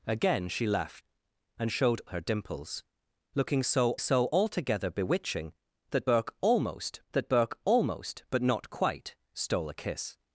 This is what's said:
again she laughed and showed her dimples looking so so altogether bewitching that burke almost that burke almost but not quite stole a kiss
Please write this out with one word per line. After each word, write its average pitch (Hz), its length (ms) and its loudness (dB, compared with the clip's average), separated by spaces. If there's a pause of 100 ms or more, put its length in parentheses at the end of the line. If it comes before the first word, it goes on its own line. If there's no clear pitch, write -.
again 110 420 0
she - 180 -2
laughed 92 360 -2 (560)
and 113 120 0
showed 120 340 2
her 90 160 -6
dimples 85 640 -6 (520)
looking 135 280 0
so 123 360 2
so 127 340 2
altogether 131 580 0
bewitching 87 640 -2 (380)
that - 180 0
burke 117 360 2
almost 180 600 0 (100)
that - 180 -2
burke 120 360 2
almost 185 680 0
but 123 100 0
not 123 280 2
quite - 460 -4 (180)
stole 82 360 -2
a 73 60 -10
kiss - 420 -6 (180)